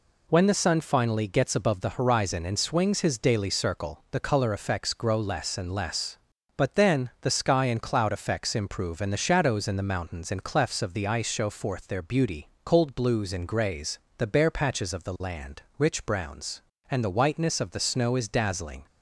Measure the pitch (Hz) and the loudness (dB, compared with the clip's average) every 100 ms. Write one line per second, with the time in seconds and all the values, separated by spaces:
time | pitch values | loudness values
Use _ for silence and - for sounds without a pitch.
0 | _ _ _ 160 202 196 - 165 - 131 | _ _ _ 6 6 4 4 2 4 2
1 | 117 110 107 131 127 131 113 95 107 - | 4 0 2 2 2 2 0 0 -2 0
2 | 123 120 95 87 85 101 - 165 196 202 | 2 4 2 -2 -2 -2 0 0 2 2
3 | 170 120 135 113 98 - 104 87 82 73 | 0 2 2 2 0 0 -2 -2 -8 -10
4 | _ 135 - 143 120 101 - 107 - - | _ -6 0 2 2 -2 -2 -2 -2 -2
5 | 113 110 101 87 - - 90 98 82 - | 0 0 0 -4 -6 -6 -4 -4 -4 -6
6 | - - _ _ _ - 139 - 202 143 | -8 -10 _ _ _ -2 0 4 4 4
7 | 123 _ 156 - - 131 131 113 - 131 | -2 _ -2 0 2 2 2 -2 0 0
8 | 107 101 - 90 - 117 98 - 90 82 | 2 0 -4 -4 -2 -4 -4 -4 -6 -4
9 | 101 104 - 180 156 107 107 98 98 92 | -4 -2 2 4 4 0 -2 -2 -2 -4
10 | 82 87 82 101 - 160 123 - 104 95 | -4 -10 -6 -6 -2 0 0 -2 -4 -2
11 | 98 117 110 - 107 - 113 92 - 98 | -2 -2 -2 -2 -4 -2 -6 -6 -6 -6
12 | 82 123 120 76 - _ - 170 156 - | -2 0 0 -2 -12 _ 2 4 4 0
13 | 123 113 98 92 87 110 104 78 78 - | 0 0 -2 -4 -2 0 0 -2 -8 -10
14 | _ - 110 147 160 - 143 - 95 95 | _ -6 0 2 2 2 -2 0 -4 -4
15 | 104 90 92 82 69 73 _ - 151 - | -6 -6 -6 -8 -10 -14 _ 0 0 0
16 | - 101 78 - - - _ _ _ 131 | -2 -2 -4 -10 -12 -12 _ _ _ -2
17 | 107 92 143 151 160 - 101 104 - 131 | 0 2 2 2 -2 -2 -4 -4 -2 0
18 | 120 127 110 123 107 90 80 69 - _ | 0 0 0 0 0 -2 -8 -12 -18 _